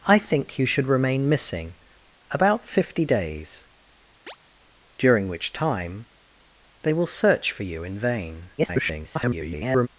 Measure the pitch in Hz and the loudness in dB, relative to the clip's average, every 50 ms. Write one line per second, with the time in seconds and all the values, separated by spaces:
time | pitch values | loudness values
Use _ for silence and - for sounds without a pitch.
0 | - - 202 214 - - - 143 135 - - - 131 123 - - 131 131 135 127 | 6 6 4 4 6 2 0 0 0 -2 -2 0 0 2 2 0 2 2 2 2
1 | 131 131 131 135 139 143 151 143 - - - 85 80 82 90 _ - _ _ _ | 2 2 0 2 2 2 2 2 0 -4 -6 -6 -8 -10 -14 _ -20 _ _ _
2 | _ _ _ _ _ _ - - 185 202 214 233 - - - 196 175 - - - | _ _ _ _ _ _ 0 2 4 4 2 0 -4 0 0 0 0 0 -2 -2
3 | 160 143 131 107 87 78 78 76 78 - - - - _ _ _ _ _ _ _ | 2 2 2 0 0 -4 -6 -8 -10 -10 -12 -14 -14 _ _ _ _ _ _ _
4 | _ _ _ _ _ - - _ _ _ _ _ _ _ _ _ _ _ _ - | _ _ _ _ _ -20 -20 _ _ _ _ _ _ _ _ _ _ _ _ 2
5 | - 131 120 107 98 95 87 85 - - - - 156 160 123 95 87 85 92 104 | 6 6 6 6 2 -2 -6 -6 -6 -8 -4 -2 -2 -2 0 -2 -4 -6 -8 -12
6 | 117 _ _ _ _ _ _ _ _ _ _ _ _ _ _ _ - 160 156 165 | -14 _ _ _ _ _ _ _ _ _ _ _ _ _ _ _ -2 -2 0 0
7 | 175 - - - - 208 156 - - - - - 104 90 82 80 85 92 95 104 | -2 -2 -2 2 4 4 4 4 0 -6 -4 -4 -6 -6 -6 -8 -8 -8 -6 -2
8 | 113 123 123 110 87 80 82 82 87 87 - - 156 - 87 - - - 80 78 | -2 -2 -2 -2 -4 -8 -10 -14 -16 -14 -2 -2 -2 0 0 -2 -2 -2 -4 -6
9 | 76 - - 160 - 123 117 82 73 80 87 76 98 127 131 127 120 123 _ | -10 -8 -6 -2 -2 -2 -2 -2 -4 -6 -6 -4 -2 0 2 2 2 2 _